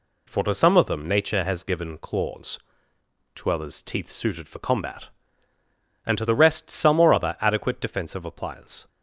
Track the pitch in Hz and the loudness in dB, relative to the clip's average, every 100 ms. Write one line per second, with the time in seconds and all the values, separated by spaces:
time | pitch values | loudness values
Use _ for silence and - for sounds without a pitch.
0 | _ _ _ - 98 101 170 190 - 78 | _ _ _ -2 0 4 6 6 4 -2
1 | 78 104 - 101 87 90 - 85 82 78 | 0 0 2 -2 0 -4 -4 -4 -4 -8
2 | - 101 78 - - - _ _ _ _ | -4 -2 -2 -6 -10 -10 _ _ _ _
3 | _ _ _ - 98 85 76 - - 104 | _ _ _ -6 -2 -2 -4 -10 -6 -6
4 | - - 113 82 78 - - 120 73 - | -6 -4 -4 -4 -10 -8 -2 -2 -2 -10
5 | - _ _ _ _ _ _ _ _ _ | -20 _ _ _ _ _ _ _ _ _
6 | - 107 110 113 160 - - - 151 156 | -4 -2 0 4 4 4 -6 2 4 6
7 | 170 101 82 - 107 104 - - 107 - | 6 6 2 0 0 0 -2 -4 -4 -4
8 | 85 95 85 - 85 67 64 - - _ | -6 -8 -10 -8 -10 -10 -12 -12 -14 _